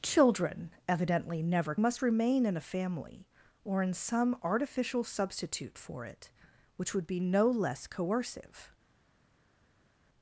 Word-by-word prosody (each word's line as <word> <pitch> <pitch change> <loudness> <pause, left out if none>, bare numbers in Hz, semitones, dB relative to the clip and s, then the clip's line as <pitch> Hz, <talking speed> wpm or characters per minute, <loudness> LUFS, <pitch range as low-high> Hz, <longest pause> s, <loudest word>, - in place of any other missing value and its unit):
Children 205 - +4 0.2
evidently 170 -2 0
never 170 -3 +1
must 240 +3 +2
remain 240 +2 +4
in 200 -6 +1
a 155 - -8
family 185 0 -5 0.3
or 195 -3 0
in 185 -1 0
some 240 +6 +1
artificial 245 +5 0
substitute 200 -4 -4
for - - -10
it - - -15 0.5
which 185 +2 -3
would 190 -4 -1
be 180 -1 -3
no 195 +5 +5
less 180 - -1
coercive. 210 +7 -4
195 Hz, 125 wpm, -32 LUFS, 175-235 Hz, 0.5 s, no